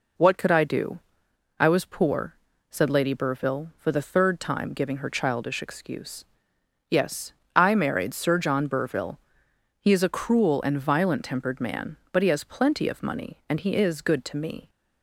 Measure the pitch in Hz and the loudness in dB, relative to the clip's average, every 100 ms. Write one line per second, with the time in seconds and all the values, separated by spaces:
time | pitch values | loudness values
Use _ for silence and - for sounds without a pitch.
0 | _ _ 175 190 185 165 156 131 104 175 | _ _ 4 4 2 2 4 -2 -4 -10
1 | _ _ _ _ _ _ 160 175 - - | _ _ _ _ _ _ 4 4 -2 0
2 | 160 - - _ _ _ _ - 147 143 | 0 0 -4 _ _ _ _ 0 2 4
3 | 135 131 131 127 135 135 160 _ 160 147 | 2 -2 -2 -2 -2 -4 -8 _ -2 -2
4 | - 190 190 175 - - - 143 135 135 | 0 2 2 0 -4 -4 -4 -6 -4 -4
5 | 139 - 139 120 135 - - - - 127 | -6 -2 -2 -2 -6 -8 -10 -14 -12 -12
6 | - - - _ _ _ _ _ _ 156 | -12 -16 -18 _ _ _ _ _ _ 0
7 | - - - _ _ - 185 214 143 92 | 0 -6 -12 _ _ 4 4 4 2 0
8 | 90 - - 175 170 139 143 131 123 98 | -4 -2 0 0 2 0 0 -4 -2 -4
9 | 90 - _ _ _ _ _ _ 202 190 | -6 -10 _ _ _ _ _ _ 2 4
10 | 180 - - 233 196 139 139 143 139 147 | 2 -2 0 2 4 2 0 -2 0 2
11 | 190 139 - 127 127 127 117 - - 156 | 2 0 -4 -6 -4 -4 -6 -6 -8 -14
12 | _ 185 196 147 - - 277 302 - - | _ 0 2 0 -4 0 0 2 -2 -4
13 | - - - - _ 151 196 185 196 151 | -6 -8 -10 -16 _ -4 0 0 0 0
14 | - 147 - 147 160 - - _ _ _ | -2 -2 -2 -8 -8 -10 -16 _ _ _